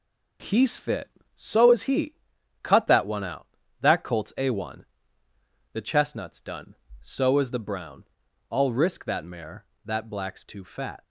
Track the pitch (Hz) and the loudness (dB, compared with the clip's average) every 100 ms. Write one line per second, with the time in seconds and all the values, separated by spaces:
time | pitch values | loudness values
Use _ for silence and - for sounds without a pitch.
0 | _ _ _ _ - 214 262 - - 95 | _ _ _ _ 0 2 2 0 -4 -4
1 | - _ _ - - 220 240 240 - 262 | -6 _ _ -12 -2 4 6 6 2 0
2 | - _ _ _ _ _ - 220 220 120 | -2 _ _ _ _ _ 2 2 6 4
3 | 95 104 95 76 - _ _ _ 135 170 | 4 -4 -4 -8 -14 _ _ _ 4 4
4 | - 175 - - 135 104 76 85 - _ | 2 -2 -2 -4 -2 -2 -6 -12 -20 _
5 | _ _ _ _ _ _ _ 113 - 147 | _ _ _ _ _ _ _ -10 -2 0
6 | 143 113 87 - - 82 80 - _ - | 0 -6 -10 -12 -10 -10 -12 -20 _ -18
7 | - - 131 139 127 123 104 95 80 69 | -12 0 2 2 0 -4 -6 -8 -8 -16
8 | - _ _ _ _ 117 139 117 175 - | -20 _ _ _ _ 0 0 2 0 0
9 | - 92 82 87 78 98 _ _ 104 110 | -6 -6 -6 -12 -12 -14 _ _ -6 -6
10 | 110 101 95 - - 101 92 - 127 73 | -4 -6 -6 -10 -16 -14 -12 -8 -8 -8
11 | _ | _